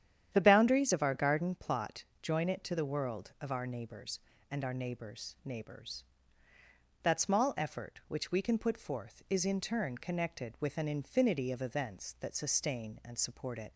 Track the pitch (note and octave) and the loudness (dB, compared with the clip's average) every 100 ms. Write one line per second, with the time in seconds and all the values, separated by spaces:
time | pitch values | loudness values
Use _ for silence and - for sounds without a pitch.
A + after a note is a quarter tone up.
0 | _ _ _ G3 F#3+ G3+ A#3 C4 C#4 D#3 | _ _ _ 6 10 10 8 4 4 2
1 | C#3+ C3+ C#3+ D3+ F3 F3+ - B2+ G#2+ - | 2 2 2 2 0 -4 -2 -2 -2 -10
2 | - _ - D#3+ E3+ F#3 - E3 C#3+ C#3+ | -18 _ -2 0 0 -2 -4 -2 -2 -2
3 | C3 G#2+ - _ C3+ B2+ B2 A#2+ A#2 G#2 | -2 -4 -10 _ -6 -4 -4 -6 -8 -10
4 | - - _ _ _ C#3+ C3 B2+ B2 B2 | -10 -12 _ _ _ -4 -4 -2 -4 -6
5 | A2 A2+ - - C#3 A#2 G#2+ - G#2+ - | -10 -10 -14 -12 -8 -8 -8 -14 -12 -14
6 | - _ _ _ _ - - _ _ _ | -14 _ _ _ _ -20 -20 _ _ _
7 | - - - G3+ C4 - D3+ - G#2 - | 2 2 2 4 2 0 -4 -4 -10 -14
8 | - D3+ - F#3 A3 A3+ A#3 A3+ - B2+ | -6 -6 0 0 2 0 0 -2 -6 -6
9 | G2+ - - F#3+ F#3 G3 - A#3 D3+ B2 | -6 -18 -2 0 2 0 0 -2 -2 -4
10 | - F3 E3+ - A#2+ - C#3+ - D3+ D3 | -4 -2 -2 -4 -10 -2 -2 0 -2 -2
11 | C#3 - B3+ C#3+ B2+ B2 C3 D3 B2 F2+ | 0 4 4 4 0 -2 -2 -2 -4 -8
12 | - - C3+ - D3 - D#3 B2 A2 A2 | -14 -8 -6 -4 0 0 0 -4 -8 -10
13 | - A#2 - - C3 A2+ G#2+ | -8 -4 -4 -4 -8 -6 -10